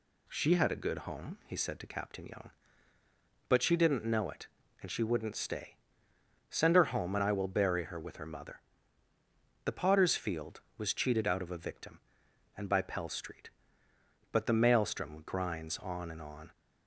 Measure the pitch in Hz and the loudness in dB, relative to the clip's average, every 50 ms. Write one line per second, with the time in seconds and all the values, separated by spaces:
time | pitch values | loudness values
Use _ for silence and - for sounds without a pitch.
0 | _ _ _ _ _ _ - - - - 180 175 151 - - 85 82 87 82 82 | _ _ _ _ _ _ -6 -2 2 4 4 4 4 2 0 0 -2 -2 -2 -2
1 | - - 76 69 82 123 196 - - - 101 - - - 76 - - - - - | -4 -6 -6 -6 -6 -8 -10 -12 -10 -8 -6 -4 -4 -4 -6 -8 -10 -8 -6 -8
2 | - - - - 85 - - - - - - _ _ _ _ _ _ _ _ _ | -6 -6 -10 -12 -12 -12 -12 -12 -14 -16 -18 _ _ _ _ _ _ _ _ _
3 | _ _ _ _ _ _ _ _ _ _ 127 123 - - 170 165 170 160 147 110 | _ _ _ _ _ _ _ _ _ _ 2 4 6 4 4 4 4 2 2 2
4 | 87 113 113 110 98 76 - - - - _ _ _ _ _ _ - 92 - - | 0 0 0 2 0 -2 -6 -10 -16 -18 _ _ _ _ _ _ -10 -8 -2 -2
5 | 113 110 120 113 110 107 - - - - - 73 73 - - _ _ _ _ _ | 0 2 2 0 0 -4 -6 -6 -6 -6 -6 -6 -8 -12 -20 _ _ _ _ _
6 | _ _ _ _ _ _ _ _ _ _ - - - 165 170 180 165 - 127 113 | _ _ _ _ _ _ _ _ _ _ -2 2 2 6 6 6 4 4 2 0
7 | 90 90 98 101 101 104 104 95 95 95 92 107 101 95 87 87 82 - 90 82 | 0 0 0 2 2 2 2 2 0 0 2 2 4 4 2 0 -2 -4 -6 -8
8 | 80 85 - - 78 80 78 73 69 - - - _ _ _ _ _ _ _ _ | -8 -8 -8 -8 -8 -8 -8 -8 -10 -10 -14 -14 _ _ _ _ _ _ _ _
9 | _ _ _ _ _ _ _ _ _ _ _ _ _ - 117 - - 185 196 202 | _ _ _ _ _ _ _ _ _ _ _ _ _ -4 -2 2 4 4 6 6
10 | 185 165 - - - 110 90 78 76 82 - - _ _ _ - 107 101 - - | 6 4 2 -2 -2 -2 -2 -2 -4 -8 -12 -16 _ _ _ -6 -4 -4 -2 0
11 | - 131 120 110 101 98 90 95 92 85 90 85 82 85 - - - - - - | 2 2 4 4 4 2 0 0 -2 -4 -6 -4 -4 -8 -8 -8 -14 -14 -14 -16
12 | _ _ _ _ _ _ _ _ _ _ _ - 104 92 98 95 95 - - 95 | _ _ _ _ _ _ _ _ _ _ _ -8 0 2 2 2 2 0 -4 -6
13 | 85 82 - - - - - - - - _ _ _ _ _ _ _ _ _ _ | -4 -4 -6 -8 -10 -12 -16 -16 -18 -20 _ _ _ _ _ _ _ _ _ _
14 | _ _ _ _ _ _ - 113 - - 113 110 117 120 123 113 104 - - - | _ _ _ _ _ _ -2 0 2 2 2 4 6 6 6 6 4 2 -2 -6
15 | 80 73 76 78 - - - 95 92 90 82 80 80 78 - - - 98 90 87 | -6 -8 -8 -12 -10 -4 -2 -2 0 0 -2 -4 -6 -8 -8 -8 -6 -6 -4 -4
16 | 87 85 80 80 80 76 76 76 80 82 _ _ _ _ _ _ _ | -4 -6 -6 -8 -10 -10 -10 -12 -14 -16 _ _ _ _ _ _ _